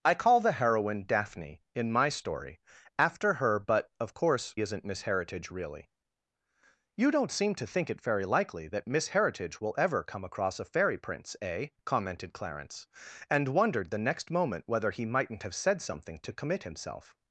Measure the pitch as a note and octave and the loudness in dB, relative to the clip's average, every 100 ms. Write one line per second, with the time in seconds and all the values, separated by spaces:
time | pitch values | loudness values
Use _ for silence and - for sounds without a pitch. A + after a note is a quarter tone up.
0 | D#3+ F3+ A#3 A#3+ A3 D#3+ A#2+ A2 G#2 G#2 | 4 6 8 8 6 4 4 4 2 -2
1 | G2 G#2+ G#2 - D2+ - _ A#2+ A#2 A#2 | 2 2 2 -8 -12 -14 _ -4 0 2
2 | C#3+ C#3 G2+ D2 C2+ D#2+ _ - - - | 2 0 -4 -6 -8 -14 _ -20 -8 2
3 | D#3+ - G#3 D#3 B2 G#2 G2+ G#2+ - _ | 2 2 0 2 2 2 4 2 2 _
4 | A2+ - E3+ B2+ - - G2+ G#2 G2+ F#2+ | -8 0 2 2 0 -4 -4 -4 -6 -6
5 | - F#2+ E2+ F#2 E2 F#2 D#2+ D2 - _ | -2 -2 -2 -8 -8 -8 -8 -10 -16 _
6 | _ _ _ _ _ _ _ _ _ - | _ _ _ _ _ _ _ _ _ 2
7 | C4+ D4+ A3+ - G#3 G3 A2+ F3+ E3 G#2+ | 4 4 0 0 0 0 -2 -2 -2 -4
8 | - G#2 F#2+ C#3 G3+ F2 D#2 G#2 - D3 | 0 0 2 2 0 -6 -6 -6 0 -2
9 | - G3 G3 - G#2 - G#2+ - F3 A#2+ | 2 2 2 0 -8 -4 -4 0 0 0
10 | D#2+ G2+ F#2+ - F#2+ - G2 E3 F#3+ G#2+ | -4 -10 -8 -2 -2 -2 -4 0 0 0
11 | - E2 - - F#2+ E2+ C#3+ _ - B2 | -6 -8 -10 -8 -6 -4 -8 _ -2 0
12 | F#2+ F2+ F2 - F#2+ D2 C#2 - - - | 0 -6 -10 -8 -8 -8 -12 -16 -18 -20
13 | - - - C#3+ C#3 D3 A3+ B2 E2+ G#2+ | -20 -20 -2 0 2 2 2 2 -2 -2
14 | A2+ E3 - E3+ E3 E2+ - A2+ G2+ G2 | -2 -2 -2 -2 0 -2 -2 0 0 -2
15 | A2 C3 C3+ G#2+ G2+ - F#3+ G3 - D2+ | -2 -2 -2 -6 -8 -2 0 0 -4 -8
16 | - E2 - G#2+ C#3+ F#3+ F2+ E2 - - | -10 -12 -10 -8 -6 -4 -6 -10 -10 -12
17 | - _ _ | -14 _ _